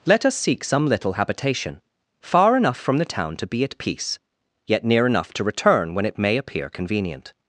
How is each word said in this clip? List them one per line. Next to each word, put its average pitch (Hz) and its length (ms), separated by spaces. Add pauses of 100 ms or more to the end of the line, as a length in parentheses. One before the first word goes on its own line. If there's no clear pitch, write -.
Let 208 220
us 262 100
seek - 280
some 147 240
little 101 260
habitation, 101 680 (400)
far 208 340
enough 180 220
from 131 180
the 165 160
town 82 240
to - 100
be 120 200
at - 120
peace, - 400 (480)
yet 107 160
near 117 240
enough 110 280
to 107 100
return 101 500
when 98 120
it - 120
may 104 200
appear 71 320
convenient." 90 640 (140)